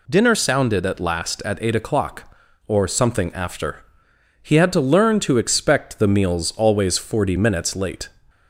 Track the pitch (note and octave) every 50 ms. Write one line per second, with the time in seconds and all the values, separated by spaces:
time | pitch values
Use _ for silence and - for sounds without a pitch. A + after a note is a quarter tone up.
0 | _ - C3 F#3+ A#3 B3 A3 - - - B2+ C#3 C3+ A#2+ G#2+ F#2 F2 F#2+ E2+ -
1 | F2+ F2 E2+ E2 E2 - - - - G#2 G2+ - A2 A#2 A2 A2 - - D3+ C#3
2 | F#2+ D2 - - - - - _ _ _ _ _ _ - G#2+ G2+ G2 F2+ - -
3 | B2 A#2 - - F2+ - - F#2 F2+ F2 - - - D2+ - - - _ _ _
4 | _ _ _ _ _ _ _ _ _ - D3+ D3+ F3 F#3 F3+ F3 C3+ C3 D3+ F#3+
5 | A3 A3+ A3 G3+ - - C#3 A#2 G#2 - - - - - D3 C3 - - - _
6 | A2 G2+ G2+ G2+ G2 F2+ F2 E2+ E2 - - - A2 A2 G#2+ G#2 G2+ F#2 E2+ -
7 | - - - A2 G2+ F#2+ F2+ E2+ G#2 A#2 F#2+ E2+ E2 - - F#2+ F#2+ F2 - -
8 | - - _ _ _ _ _ _ _